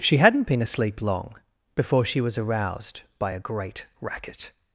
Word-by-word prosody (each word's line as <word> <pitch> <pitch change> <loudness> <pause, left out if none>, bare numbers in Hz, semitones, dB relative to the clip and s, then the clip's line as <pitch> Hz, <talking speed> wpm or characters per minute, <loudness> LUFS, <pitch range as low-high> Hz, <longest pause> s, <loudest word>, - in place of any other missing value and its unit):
She 150 - +6
hadn't 235 - +7
been 125 -4 +2
asleep 110 -2 -1
long 100 -4 -3 0.4
before 130 -2 +3
she 135 - +1
was 120 -2 -1
aroused 110 -4 -3 0.2
by 95 -2 -2
a 95 - -7
great 95 -1 -7 0.2
racket. - - -9
115 Hz, 165 wpm, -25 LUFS, 100-130 Hz, 0.4 s, hadn't